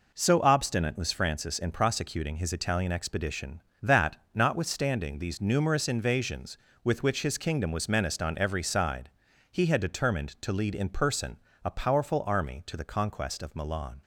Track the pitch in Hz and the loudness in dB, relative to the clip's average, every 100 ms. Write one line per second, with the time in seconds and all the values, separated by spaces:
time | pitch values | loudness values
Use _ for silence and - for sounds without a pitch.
0 | _ - - 170 139 139 - 101 78 - | _ -2 4 6 8 6 4 2 0 0
1 | 85 - 90 76 82 - 87 - 113 - | -6 0 0 0 -4 -4 -4 2 0 0
2 | - 85 73 78 87 90 - 87 92 87 | -4 -4 -4 -2 -4 -2 0 0 0 -2
3 | - 85 78 - 67 76 _ _ - 131 | -4 -4 -4 -6 -10 -14 _ _ 4 4
4 | 78 - _ 107 123 170 165 - 139 123 | 4 -2 _ 2 2 2 -4 -2 -2 0
5 | 78 73 87 73 98 135 156 151 - 117 | -2 -4 -6 -2 2 2 2 0 0 0
6 | 120 127 120 67 65 - _ _ 120 117 | 0 0 -2 -6 -10 -18 _ _ 0 2
7 | 135 - 151 - 165 156 90 80 - 110 | 2 0 -2 -2 -2 0 0 -2 0 2
8 | 87 - 82 80 98 95 82 101 82 64 | 2 0 -2 0 0 0 0 0 0 -2
9 | 65 _ _ _ _ - 175 139 95 - | -10 _ _ _ _ 0 2 4 0 0
10 | 131 87 73 - - 95 107 101 92 - | 0 0 -4 -8 -4 0 -2 -2 -2 0
11 | 143 - 65 - _ _ 101 - 123 143 | 0 0 -6 -12 _ _ -6 -2 2 2
12 | 143 156 - 101 71 65 - 82 76 104 | 2 -2 2 0 0 -6 -10 -10 -4 -2
13 | 104 - 69 - 78 78 76 80 69 67 | -2 -2 -6 -6 -8 -6 -4 -4 -6 -10